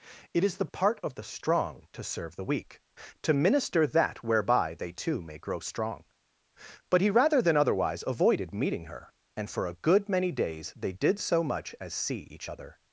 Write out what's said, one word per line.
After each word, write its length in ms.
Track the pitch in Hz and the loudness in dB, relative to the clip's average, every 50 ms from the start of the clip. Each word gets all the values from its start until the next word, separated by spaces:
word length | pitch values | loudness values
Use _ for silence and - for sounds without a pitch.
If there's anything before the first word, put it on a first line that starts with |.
| - - - - - _ - | -20 -20 -20 -20 -20 _ 0
It 100 | 170 170 | 2 2
is 140 | 202 - | 2 0
the 80 | - 185 | -2 -4
part 340 | - - - 185 202 233 - - | -4 -2 2 2 2 2 0 -6
of 100 | 151 127 | -6 -6
the 80 | - | -6
strong 680 | 104 - - - - 156 170 165 104 80 69 - - _ - | -12 -12 -12 -4 0 2 2 2 0 -2 -6 -12 -18 _ -12
to 100 | - 101 | -10 -10
serve 320 | - - 104 85 80 82 | -8 -6 -6 -6 -6 -6
the 80 | - 95 | -6 -4
weak, 380 | 107 147 113 - - - - _ _ _ - - - - _ | -2 -2 -2 -4 -8 -20 -20 _ _ _ -20 -20 -20 -18 _
to 140 | - - 147 | 0 2 4
minister 500 | 139 147 190 254 285 - - - 170 156 | 4 6 4 4 2 0 2 2 2 2
that 380 | 131 120 160 143 - - - - | 4 4 2 2 2 -2 -6 0
whereby 500 | 113 113 110 101 104 123 117 87 80 82 | 2 2 2 4 4 2 2 2 0 -4
they 180 | - 90 87 | -6 -8 -8
too 300 | 90 - - 165 151 104 | -6 -6 -4 -2 -2 -2
may 160 | 85 80 78 | -4 -8 -12
grow 220 | 78 - 98 92 85 | -10 -6 -4 -4 -4
strong. 460 | - - - - 110 110 98 - - _ _ _ _ _ _ _ _ _ _ - - - - - _ _ | -4 -6 -4 -4 -4 -4 -4 -8 -14 _ _ _ _ _ _ _ _ _ _ -20 -20 -20 -20 -20 _ _
But 120 | 175 175 | 2 4
he 100 | 185 208 | 4 4
rather 280 | 190 233 269 311 302 269 | 4 6 4 6 4 4
than 140 | 185 170 156 | 4 4 4
otherwise 480 | 147 147 131 107 95 90 80 82 90 - | 4 4 4 2 2 0 0 -2 -2 -4
avoided 440 | 135 123 117 170 226 220 - 95 85 98 | -4 0 4 4 4 4 2 -2 -4 -2
meeting 320 | 101 127 202 151 90 82 | -2 -2 -2 -2 -4 -6
her, 280 | 80 71 60 - - _ _ _ _ _ | -10 -12 -12 -14 -16 _ _ _ _ _
and 120 | - 107 101 | -8 -8 -4
for 180 | - 107 95 | -4 -4 -4
a 80 | 87 82 | -4 -6
good 340 | - - 156 180 202 196 - | -2 2 4 4 4 4 2
many 220 | 196 185 185 180 | -2 0 0 0
days 420 | 147 120 104 82 80 78 85 - - | 0 0 0 0 -2 -6 -10 -12 -10
they 160 | 117 107 98 | -6 -6 -6
did 280 | 90 - 135 160 202 208 | -2 0 2 0 2 0
so 240 | - - 175 165 165 | 0 0 0 2 2
much 320 | 143 98 82 - - - _ | 0 -2 -4 -4 -10 -12 _
as 140 | 95 90 - | -10 -8 -6
see 280 | - - - 139 104 76 - | -6 -4 -4 -4 -6 -6 -12
each 180 | 78 - - | -14 -12 -10
other. 320 | - 82 73 71 - - _ _ _ | -10 -10 -10 -12 -16 -16 _ _ _